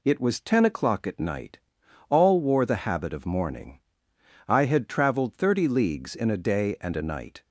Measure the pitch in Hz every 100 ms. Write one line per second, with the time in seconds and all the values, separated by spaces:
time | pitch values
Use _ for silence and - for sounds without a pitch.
0 | 143 143 123 117 - 226 226 220 127 98
1 | 98 - 82 71 57 - _ _ _ -
2 | _ 151 185 185 139 135 123 104 113 85
3 | 76 76 87 90 82 62 - - _ _
4 | _ _ _ - - 120 139 147 110 -
5 | 139 131 127 - 190 202 156 123 98 71
6 | 65 - 113 101 87 101 104 - 90 80
7 | 78 73 60 - _